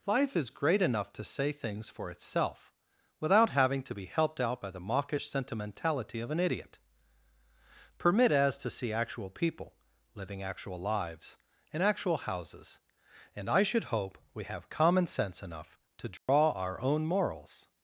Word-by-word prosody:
"Life 265 +7 +2
is 140 -9 +1
great 170 - +2
enough 115 - +1
to 105 - -8
say 140 +7 0
things 110 -7 -6
for - - -8
itself, - - -2 0.5
without 210 +8 +6
having 135 0 +3
to 140 - -7
be 100 -2 -9
helped 155 - 0
out 125 0 0
by 100 - -7
the 95 -1 -11
mawkish 140 +9 -1
sentimentality 125 0 -3
of 120 - -6
an 155 +3 -1
idiot! 180 - -1 1.2
Permit 225 +8 +5
as 140 -1 +4
to - - -3
see 120 -4 0
actual 110 -4 -3
people, 165 - -3 0.4
living 100 0 -9
actual 95 -1 -7
lives, 90 -4 -4 0.4
in 165 - -1
actual 195 -4 +3
houses, 90 - -7 0.6
and 100 -1 -6
I 195 - +6
should 210 - +1
hope 95 -3 -4 0.2
we - - -7
have - - -9
common 175 +3 +4
sense 95 - -1
enough 80 -4 -12 0.2
to - - -7
draw 145 - +3
our 95 0 -4
own 150 +5 +1
morals!" 170 - -2
130 Hz, 160 wpm, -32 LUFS, 100-160 Hz, 1.2 s, without